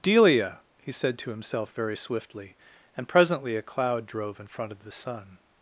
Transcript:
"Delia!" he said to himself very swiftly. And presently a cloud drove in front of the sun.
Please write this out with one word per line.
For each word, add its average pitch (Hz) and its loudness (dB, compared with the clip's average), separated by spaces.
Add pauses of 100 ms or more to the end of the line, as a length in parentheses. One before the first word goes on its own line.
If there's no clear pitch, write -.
"Delia!" 175 4 (180)
he 139 -10
said 127 -2
to - -10
himself 110 -6
very 110 -4
swiftly. 104 -8 (400)
And 127 -8
presently 151 4
a 107 -2
cloud 123 -2
drove 104 -8
in 104 -14
front 107 -10
of 98 -16
the 104 -14
sun. 98 -12 (220)